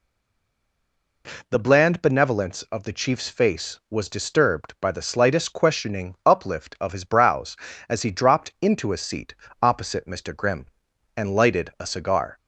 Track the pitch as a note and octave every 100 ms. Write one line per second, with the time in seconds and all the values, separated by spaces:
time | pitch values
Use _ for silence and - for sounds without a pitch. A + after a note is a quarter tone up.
0 | _ _ _ _ _ _ _ _ _ _
1 | _ _ - - _ B2 A2 C#3 E3 F3
2 | D3+ C3+ C#3 G#2+ F#2 - - A2 A2 -
3 | - B2 - - A#2 E2 - - _ G#2+
4 | G2+ G#2 - - B2+ D#2+ - - F#2+ F2
5 | - A#2+ B2 D#3+ - - D#3+ - A2 G2+
6 | F2+ - D3 F#3+ G2 D#2+ - - F#2+ F#2+
7 | F2 A2+ A#2+ C#2 - - - - - A#2
8 | A2+ F#2 B2+ D#3 - _ G3 G#3+ G#2+ F2+
9 | - D#2+ - - - - A#2+ - G#2 G2
10 | - F2 - D2+ G2+ D#2+ C2+ _ _ _
11 | _ - G2+ G2 A#2+ F2+ D#2+ _ F2 F#2
12 | D#2+ F#2+ A#1 -